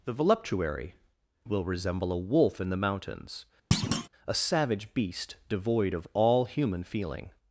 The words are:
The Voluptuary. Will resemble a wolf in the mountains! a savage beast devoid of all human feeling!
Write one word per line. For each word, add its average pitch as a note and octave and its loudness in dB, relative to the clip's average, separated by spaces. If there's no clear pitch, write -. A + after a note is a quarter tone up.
The B2 -4
Voluptuary. F#2+ 0
Will G#2 0
resemble F2+ -2
a F2+ 0
wolf A2 2
in F#2 -2
the F#2 0
mountains! F#2+ -4
a A2+ -2
savage A#2 0
beast - -4
devoid G#2 0
of E2 -4
all A#2+ 4
human G#2 -2
feeling! F2 -6